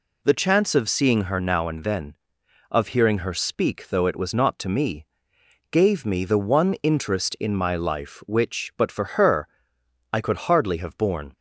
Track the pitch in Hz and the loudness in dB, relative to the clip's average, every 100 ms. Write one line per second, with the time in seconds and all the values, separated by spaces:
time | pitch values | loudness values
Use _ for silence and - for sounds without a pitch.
0 | _ _ 139 135 185 196 208 139 110 - | _ _ 0 2 2 2 2 0 0 0
1 | 135 113 92 95 90 87 82 80 104 101 | 2 2 2 -2 0 0 -2 -4 -4 -4
2 | 73 - _ _ _ _ _ 117 110 123 | -6 -16 _ _ _ _ _ -2 0 2
3 | 113 104 92 87 - - 95 120 - 92 | 2 2 -4 -6 -8 -2 -4 -4 -4 0
4 | 90 87 92 117 131 - 95 104 143 73 | 0 -2 -4 0 0 -2 -4 -2 -2 -6
5 | - _ _ _ _ _ _ 160 196 190 | -14 _ _ _ _ _ _ 2 2 2
6 | 107 90 92 107 101 143 185 - 156 151 | -2 -2 2 0 2 2 2 0 0 0
7 | - 95 - - 107 101 90 87 85 76 | 0 -4 -4 -6 -2 0 0 -2 -2 -4
8 | 73 - - 110 113 - - - 113 - | -8 -16 -4 -2 -2 -6 -12 -2 -2 -2
9 | 101 - 190 80 73 _ _ _ _ _ | -6 2 2 2 -4 _ _ _ _ _
10 | _ 110 107 98 - 170 104 82 85 - | _ -4 -2 -4 2 2 2 -4 -6 -4
11 | 107 82 71 _ | -2 -2 -8 _